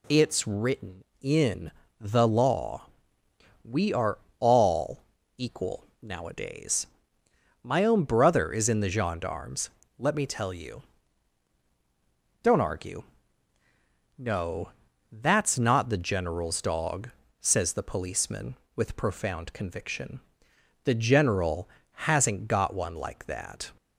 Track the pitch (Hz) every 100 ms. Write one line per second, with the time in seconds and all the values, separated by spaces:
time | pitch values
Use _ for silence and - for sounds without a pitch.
0 | - 151 151 - 110 101 120 131 98 92
1 | - _ 135 156 131 92 80 - _ _
2 | 107 117 117 110 131 98 57 - - _
3 | _ _ _ _ - _ 113 135 208 123
4 | 110 - _ _ 120 123 98 80 - -
5 | _ _ _ - 123 - 92 - - _
6 | 110 87 90 - 50 50 - - - _
7 | _ _ _ _ _ _ 123 151 214 226
8 | 143 113 151 156 80 104 110 107 98 101
9 | 87 82 90 76 120 135 - _ _ -
10 | 131 151 139 - 98 90 64 55 - _
11 | _ _ _ _ _ _ _ _ _ _
12 | _ _ _ _ 226 208 85 78 95 92
13 | - _ _ _ _ _ _ _ _ _
14 | _ - 120 98 85 85 98 _ _ _
15 | _ 110 135 214 - - 117 131 117 101
16 | 87 98 90 85 82 - 101 80 82 85
17 | 120 _ _ _ - 113 104 - - 98
18 | 92 - - 101 117 131 _ - 113 -
19 | 107 - 101 85 85 - 95 90 - -
20 | - 135 _ _ _ _ _ _ - 117
21 | 113 139 147 95 85 80 - - _ -
22 | - 143 123 98 110 104 98 92 85 82
23 | 65 - - 60 50 - - - _